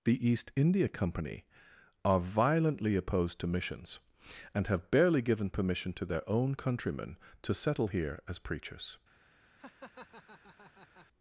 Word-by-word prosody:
The 120 Hz, +1 st, +3 dB
East 120 Hz, -1 st, +1 dB
India 175 Hz, +7 st, +4 dB
Company 90 Hz, -4 st, -4 dB, 0.6 s
are 95 Hz, -1 st, +5 dB
violently 110 Hz, -, +3 dB
opposed 90 Hz, -2 st, 0 dB
to 85 Hz, -, -3 dB
missions, 90 Hz, 0 st, -3 dB, 0.5 s
and 100 Hz, -2 st, -1 dB
have 95 Hz, -3 st, -1 dB
barely 170 Hz, -6 st, +6 dB
given 110 Hz, -5 st, 0 dB
permission 90 Hz, -2 st, -1 dB
to -, -, -6 dB
their 85 Hz, -2 st, -4 dB
own 125 Hz, +6 st, +1 dB
countrymen 125 Hz, -3 st, -4 dB, 0.2 s
to -, -, +1 dB
settle 135 Hz, -8 st, +1 dB
here 80 Hz, -8 st, -3 dB
as -, -, -8 dB
preachers. -, -, -8 dB
105 Hz, 125 wpm, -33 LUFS, 90-130 Hz, 0.6 s, barely